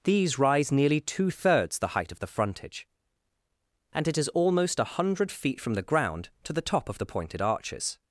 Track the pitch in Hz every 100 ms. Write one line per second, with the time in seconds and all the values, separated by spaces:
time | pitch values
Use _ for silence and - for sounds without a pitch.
0 | - 202 180 127 139 143 143 139 143 151
1 | - - 190 - 190 151 87 - 95 104
2 | 85 87 92 - 104 92 - - - _
3 | _ _ _ _ _ _ _ _ _ 156
4 | 151 156 143 170 175 180 180 - 113 -
5 | 190 190 196 - 139 131 - 104 92 156
6 | 113 80 - _ - 160 - 175 - 101
7 | - 101 80 90 101 110 - - - -
8 | _